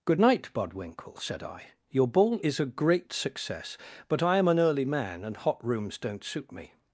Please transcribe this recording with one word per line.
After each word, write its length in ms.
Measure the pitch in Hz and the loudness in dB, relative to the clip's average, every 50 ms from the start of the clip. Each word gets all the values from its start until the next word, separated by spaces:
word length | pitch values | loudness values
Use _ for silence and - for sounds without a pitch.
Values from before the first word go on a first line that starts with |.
| _ | _
"Good 160 | - 165 | 2 4
night, 320 | 156 214 247 262 - - - _ | 6 6 6 4 2 -2 -6 _
Bodwinkle," 640 | 120 98 82 82 95 90 82 80 - - - - - | -4 -4 -4 -6 -10 -10 -10 -12 -14 -18 -18 -16 -12
said 240 | - - - - - | -10 -8 -8 -8 -8
I; 240 | 82 87 92 - - _ _ _ _ | -12 -12 -14 -18 -20 _ _ _ _
"your 180 | - 131 131 | 2 2 2
ball 320 | 123 113 185 202 226 240 208 | 4 6 4 4 4 2 0
is 180 | - 151 131 - | -2 -2 0 0
a 60 | 151 | -4
great 480 | 131 - - 151 156 175 180 - _ - | -4 -2 0 2 2 2 2 0 _ -10
success, 640 | - - 139 - - - - 92 80 - - - - - - - - - _ | -6 -6 -6 -6 -8 -8 -8 -8 -10 -10 -14 -16 -16 -18 -20 -20 -20 -4 _
but 120 | 156 139 | 0 2
I 160 | 165 175 185 | 2 4 4
am 100 | 196 190 | 4 6
an 120 | 175 165 170 | 6 6 6
early 260 | 170 160 147 139 131 | 4 4 4 2 0
man, 400 | 135 147 147 117 95 87 85 98 | 0 0 -2 -2 -4 -8 -8 -8
and 120 | 110 107 | -8 -8
hot 260 | - - 160 143 - - | -2 -2 -2 -2 -2 -2
rooms 320 | 117 123 110 107 98 - | -2 -2 -2 -2 -6 -8
don't 260 | - - 113 104 101 - | -6 -6 -6 -6 -6 -10
suit 280 | - - 113 98 - | -10 -10 -10 -10 -10
me. 240 | - 95 - - _ _ _ _ | -16 -16 -16 -16 _ _ _ _